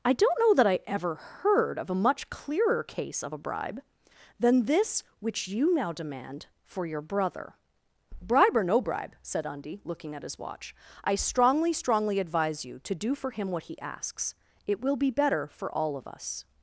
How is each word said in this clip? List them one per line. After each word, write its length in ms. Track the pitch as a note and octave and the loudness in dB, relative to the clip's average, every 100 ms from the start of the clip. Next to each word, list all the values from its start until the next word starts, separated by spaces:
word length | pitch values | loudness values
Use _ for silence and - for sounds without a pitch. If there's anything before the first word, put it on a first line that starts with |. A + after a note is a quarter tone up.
'I 100 | A#3+ | 2
don't 260 | B3+ A4+ E5+ | 4 4 6
know 140 | A4+ | 6
that 120 | D4 G#3+ | 6 6
I 120 | F#3 - | 4 -2
ever 280 | D3+ F3 | -2 -2
heard 640 | D#3 - - G4+ F#4+ C#3+ C#3+ | -6 -10 -2 2 4 2 -4
of 120 | E3+ | -2
a 60 | |
much 340 | F#3 A3 C#4+ - | 2 2 0 -6
clearer 540 | - - D4+ A4+ E3+ | -12 -6 0 2 0
case 380 | - - C#3 - | -2 -6 -6 -6
of 120 | C3+ | -8
a 40 | D3+ | -8
bribe 440 | D#3 E2 - A3 _ _ _ _ - _ | -6 -6 -6 -8 _ _ _ _ -20 _
than 260 | A#3+ B3+ | 4 4
this 380 | G#3 D#4+ A4 - - _ | 4 2 2 -4 -10 _
which 300 | A3 - - | -6 -6 -6
you 260 | G#3 D#4 | 0 2
now 160 | E4 F#3 | 2 0
demand 540 | E3 D#3 C3+ C3 C#3+ - _ | -4 -6 -8 -10 -12 -14 _
for 220 | _ F#3+ E3+ | _ -6 -4
your 140 | D3+ | -4
brother.' 540 | D#3 G3+ F#3 - - _ _ _ _ _ _ - | -2 0 0 -4 -14 _ _ _ _ _ _ -14
'Bribe 360 | F3+ B3 G#4+ B3+ | 2 6 6 4
or 60 | |
no 180 | F3+ A3+ | 2 2
bribe,' 340 | F3 - - - | 2 -4 -8 -14
said 240 | - E3 D#3 | -6 -4 -4
Undy, 340 | D3 D3 - | -8 -10 -10
looking 280 | D#3+ E3 D#3 | -8 -8 -8
at 80 | D3 | -8
his 160 | D3 - | -10 -10
watch, 340 | - - - - - - | -10 -10 -14 -18 -20 -6
'I 120 | - G3+ | -2 0
strongly 560 | - - B3 D4 E4+ | 0 4 4 4 2
strongly 460 | D#4+ - G#3+ G#3+ G3 | 0 2 2 2 0
advise 460 | F3 E3 D#3 D3+ | 0 0 0 -2
you 140 | B2+ B2 | -8 -12
to 140 | - | -6
do 200 | F3 A3 | -4 -2
for 160 | C#4 C4 | -2 -4
him 200 | A#3 F#3+ | -4 -2
what 140 | E3+ | -4
he 140 | - D#3 | -6 -10
asks; 540 | C#3+ - - - - - _ _ - | -8 -8 -10 -8 -8 -10 _ _ -4
it 140 | G3+ | 0
will 160 | C4 C4+ | 0 2
be 140 | C4+ | 2
better 360 | A#3+ C#4+ D#3+ C#3+ | 2 2 2 -2
for 260 | - G3 | -6 -4
all 240 | - D#3 C#3 | -2 -2 -4
of 100 | - | -8
us. 380 | - - - - _ | -12 -12 -12 -14 _